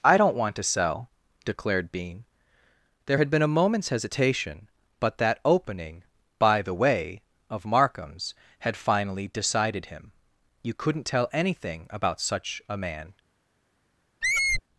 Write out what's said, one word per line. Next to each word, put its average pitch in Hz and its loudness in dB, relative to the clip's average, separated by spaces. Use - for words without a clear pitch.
"I 160 8
don't 196 4
want 107 -2
to 104 -4
sell," 87 0
declared 95 -2
Bean. 90 -8
There 139 0
had 147 2
been 151 4
a 151 4
moment's 185 2
hesitation, 110 -2
but - 0
that 113 0
opening, 90 0
"By 107 6
the 95 -4
way," 95 0
of 107 -8
Markham's 107 0
had 117 -4
finally 101 0
decided 107 -2
him. - -16
You 117 -6
couldn't 156 -4
tell 123 0
anything 123 -4
about 95 -2
such - -6
a 104 -4
man. 87 -8